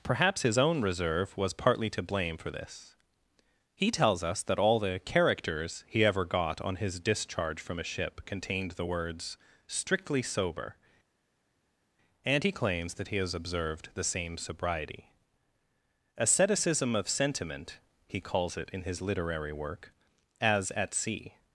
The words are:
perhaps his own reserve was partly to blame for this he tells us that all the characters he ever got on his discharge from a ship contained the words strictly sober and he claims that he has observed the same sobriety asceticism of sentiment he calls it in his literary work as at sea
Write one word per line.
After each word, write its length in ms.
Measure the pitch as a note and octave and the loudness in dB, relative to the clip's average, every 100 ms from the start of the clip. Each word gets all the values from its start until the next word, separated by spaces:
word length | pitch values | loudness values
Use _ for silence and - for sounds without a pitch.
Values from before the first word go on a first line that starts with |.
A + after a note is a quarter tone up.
perhaps 380 | - A#2+ F3+ G3 | 0 4 4 4
his 160 | B2 A2 | 2 6
own 240 | D3+ E3 | 4 4
reserve 560 | G2+ F2+ E2+ E2 G2 - | 0 2 2 2 0 0
was 160 | F#2+ | -2
partly 360 | - B2+ A#2+ A2 | 4 4 4 0
to 120 | - | -2
blame 340 | F2+ G2+ E2+ D#2+ | -2 0 0 -4
for 120 | D#2+ | -6
this 460 | D#2 E2 - - _ _ _ _ _ _ _ _ | -8 -10 -14 -18 _ _ _ _ _ _ _ _
he 160 | _ G3 | _ 0
tells 320 | A3 A#2+ F2 | 4 4 4
us 200 | E2 - | 0 -2
that 160 | - F#2 | 0 4
all 200 | G#2 A2+ | 6 4
the 200 | G2+ F#2 | 2 -2
characters 800 | - A#2+ C3+ G#2 - D#2 E2 - - | 0 4 4 2 -2 -4 -4 -8 -2
he 180 | A2+ | 6
ever 200 | G#2+ G2 | 6 6
got 360 | F2 F#2 D#2+ D#2+ | 0 0 0 -2
on 160 | G2 F2+ | -4 -2
his 220 | G2+ F2+ | -2 0
discharge 600 | G2 G#2 - - D#2+ D#2 | 0 0 0 -2 -2 -4
from 200 | - F2 | -6 -6
a 40 | |
ship 420 | E2 - F2 - | -4 -4 -4 -6
contained 460 | - G2 - F#2+ F#2 | -8 -8 -4 -4 -4
the 140 | - | -4
words 540 | F2 F2 E2+ E2 - - _ _ - | -2 -2 -4 -6 -10 -12 _ _ -8
strictly 560 | - - F#3 - C#3 | -8 -2 -2 0 -2
sober 540 | - - F#2 D#2 G#1+ - _ _ _ _ _ _ _ _ _ _ _ _ _ _ | 0 -2 -2 -4 -10 -14 _ _ _ _ _ _ _ _ _ _ _ _ _ _
and 200 | B2 C#3+ | 0 2
he 80 | G3+ | 2
claims 420 | - A2 F2 E2+ | 0 0 0 -4
that 140 | - G2 | -6 -4
he 100 | G#2 | -2
has 160 | F#2 | -2
observed 560 | F2 E2+ F2 D#2+ D#2 - | -4 -4 -2 -2 -6 -10
the 100 | - | -6
same 340 | - F#2+ E2+ E2+ | -4 -4 -6 -8
sobriety 760 | - E2 F2 E2 D2+ - - _ _ _ _ _ _ _ _ _ _ - | -10 -4 -2 -2 -6 -12 -18 _ _ _ _ _ _ _ _ _ _ -2
asceticism 800 | A#2 - G3+ G3+ F3 D3+ B2+ A2 | 2 4 4 4 2 0 2 0
of 140 | - | 0
sentiment 680 | - C#3+ C#3 E2 C#2+ - - _ _ _ | 0 0 0 -6 -8 -12 -16 _ _ _
he 160 | G2+ | -8
calls 340 | - F#2+ F2 E2+ | -2 0 0 -4
it 140 | - | -6
in 120 | F#2+ | -8
his 180 | F2 F2 | -6 -4
literary 500 | F#2+ F#2+ E2+ D#2+ D2+ | -2 -2 -2 -4 -4
work 420 | D2+ D2+ - - _ _ _ _ _ | -6 -8 -8 -16 _ _ _ _ _
as 320 | A2 G#2 F#2 | 2 2 0
at 220 | G#2 F#2+ | -4 -4
sea 400 | - - G2 - _ _ | -4 -4 -6 -8 _ _